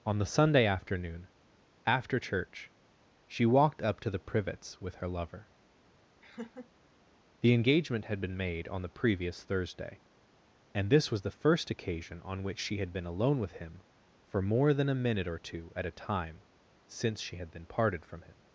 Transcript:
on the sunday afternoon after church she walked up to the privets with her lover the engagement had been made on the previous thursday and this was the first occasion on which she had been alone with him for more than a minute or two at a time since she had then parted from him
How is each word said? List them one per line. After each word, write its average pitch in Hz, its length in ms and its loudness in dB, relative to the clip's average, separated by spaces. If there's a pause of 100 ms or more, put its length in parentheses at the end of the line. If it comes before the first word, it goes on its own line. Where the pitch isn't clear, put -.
on 104 140 0
the 101 80 2
sunday 151 400 6
afternoon 90 600 -2 (580)
after 123 340 2
church - 540 -4 (560)
she - 180 0
walked 135 360 6
up 107 180 0
to - 100 -2
the 95 100 -2
privets - 600 -4
with 92 160 -8
her 90 140 -6
lover 87 420 -8 (1900)
the 120 120 6
engagement 120 520 2
had 101 160 -4
been 92 160 -6
made 87 320 -4
on 95 120 -4
the 90 140 -8
previous 90 480 0
thursday 87 560 -4 (760)
and 101 160 0
this 147 220 4
was 104 120 -2
the 101 140 -6
first - 340 2
occasion 87 500 -6
on 95 240 -6
which 98 140 -4
she - 180 -4
had 92 160 -4
been 90 120 -6
alone 113 360 2
with 98 120 -4
him 82 300 -14 (400)
for - 180 -2
more 120 320 4
than 139 160 2
a 131 140 0
minute 107 240 2
or 82 120 -4
two 85 360 -10
at 90 100 -4
a 85 60 -2
time 85 540 -6 (420)
since 110 320 -4
she - 160 -10
had 87 160 -10
then 87 140 -14
parted 95 400 0
from - 160 -14
him - 220 -20 (120)